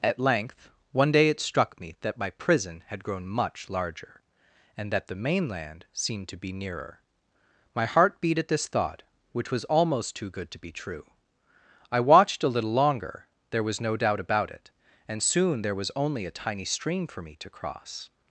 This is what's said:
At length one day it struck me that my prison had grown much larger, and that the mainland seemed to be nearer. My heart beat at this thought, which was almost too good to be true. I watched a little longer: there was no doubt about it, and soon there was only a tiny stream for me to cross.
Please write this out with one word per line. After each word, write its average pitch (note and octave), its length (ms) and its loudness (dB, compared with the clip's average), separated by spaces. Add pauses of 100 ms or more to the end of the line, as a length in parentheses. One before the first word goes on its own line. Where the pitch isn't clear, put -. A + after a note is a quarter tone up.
At - 160 0
length B2 520 -2 (220)
one C#3 180 4
day D3+ 180 6
it D3+ 100 0
struck - 400 0
me F2 220 -12
that A2 160 -4
my G2 140 -6
prison G2+ 560 0
had G2+ 160 -10
grown F#2+ 240 -6
much G2+ 420 -4
larger, F2+ 520 -6 (540)
and G#2 160 -6
that G2+ 160 -2
the F#2+ 160 -6
mainland G2 680 -4
seemed G2+ 360 -6
to F#2 80 -12
be F#2 140 -8
nearer. F#2 500 -8 (760)
My A#2 100 0
heart F3 340 4
beat E3 200 2
at D#3+ 80 -4
this D3+ 200 0
thought, E2+ 360 -2 (280)
which A#2+ 200 -4
was A#2+ 140 -2
almost D3+ 500 0
too G2+ 160 -8
good G#2+ 200 -8
to - 80 -14
be E2 120 -12
true. - 340 -10 (840)
I A#2+ 80 2
watched D3+ 440 8
a D3 60 2
little A2+ 240 0
longer: C3 540 0 (240)
there A2+ 120 0
was G#2+ 160 -2
no A2 160 -2
doubt G#2+ 240 2
about G#2 300 0
it, - 220 -18 (360)
and A2 140 -8
soon E3+ 400 2
there G2+ 140 -2
was G2 200 -4
only C#3 300 -2
a E2+ 60 -6
tiny G2+ 340 -8
stream F3 400 -4
for - 160 -12
me D#2 140 -14
to - 160 -16
cross. - 580 -12 (220)